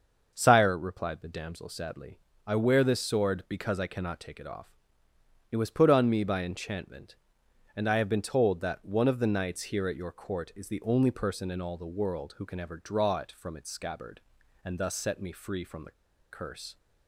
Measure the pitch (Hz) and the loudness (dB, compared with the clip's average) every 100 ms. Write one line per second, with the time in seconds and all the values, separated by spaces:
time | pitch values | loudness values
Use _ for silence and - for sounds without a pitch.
0 | _ _ _ - - 117 101 87 92 - | _ _ _ 2 8 8 8 2 -6 -6
1 | 85 82 87 85 80 87 - - 82 71 | -6 -6 -10 -10 -10 -10 -12 -10 -10 -10
2 | 82 - _ _ - 107 117 135 131 123 | -14 -18 _ _ -2 2 4 6 6 2
3 | - 110 98 98 - 101 - 95 92 - | 0 2 2 0 -4 -6 -2 -2 -4 -4
4 | 92 80 - 78 73 - - _ _ _ | -6 -8 -12 -14 -12 -12 -16 _ _ _
5 | _ _ _ _ _ 113 110 - 156 135 | _ _ _ _ _ -2 -2 6 8 8
6 | 120 110 101 95 90 90 - 95 - 69 | 6 4 2 0 -2 -6 -6 -8 -8 -18
7 | - - _ _ _ _ _ - 107 110 | -20 -20 _ _ _ _ _ -4 2 2
8 | 101 107 - 131 113 87 90 - - 104 | 2 0 2 4 4 2 -4 -6 -2 2
9 | 127 123 113 101 92 - - 104 95 71 | 2 2 2 2 -2 -6 -4 -2 -2 -4
10 | 87 - - 92 82 - 95 104 110 123 | -8 -10 -6 -6 -6 -12 -8 -4 2 4
11 | 131 - 104 - 92 90 87 85 85 92 | 4 2 -4 -2 -6 -4 -6 -8 -8 -2
12 | 98 85 71 - 98 92 85 80 - 104 | -2 -2 -8 -12 -10 -8 -8 -12 -4 0
13 | 104 85 - - 92 78 - - 85 78 | 2 0 -6 -12 -12 -10 -12 -8 -8 -8
14 | 58 - _ _ _ _ 92 90 92 - | -12 -16 _ _ _ _ -8 -4 -4 -2
15 | 107 - 92 - - 95 87 80 - _ | -4 -4 -8 -10 -8 -6 -6 -12 -16 _
16 | _ _ _ - 76 - - - _ _ | _ _ _ -12 -12 -12 -16 -18 _ _